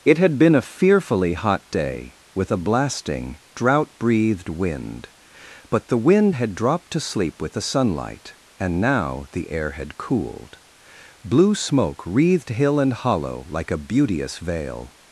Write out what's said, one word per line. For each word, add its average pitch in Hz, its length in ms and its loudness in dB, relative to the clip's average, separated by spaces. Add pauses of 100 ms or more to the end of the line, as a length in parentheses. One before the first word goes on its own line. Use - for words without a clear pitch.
It 160 140 6
had 165 220 2
been 160 160 6
a 127 80 4
fearfully 123 680 2
hot 98 360 -2
day, 64 480 -4 (160)
with - 180 -2
a 104 60 0
blasting, 87 800 -2 (160)
drought 143 440 2
breathed 110 500 2
wind; 73 640 -6 (600)
but - 200 -2
the 123 80 2
wind 190 380 4
had 117 200 -2
dropped 131 380 -2
to 165 80 -2
sleep 92 420 -4
with - 120 -6
the 110 60 -4
sunlight, 78 760 -4 (260)
and 87 200 0
now 87 520 -2
the - 180 -6
air 78 220 -4
had 71 260 -12
cooled. 73 600 -4 (680)
Blue 175 300 4
smoke 110 520 0
wreathed 160 440 2
hill 143 280 0
and 135 140 2
hollow 71 560 -2
like 80 240 -4
a 85 60 -2
beauteous 82 600 -2
veil. 69 540 -6 (200)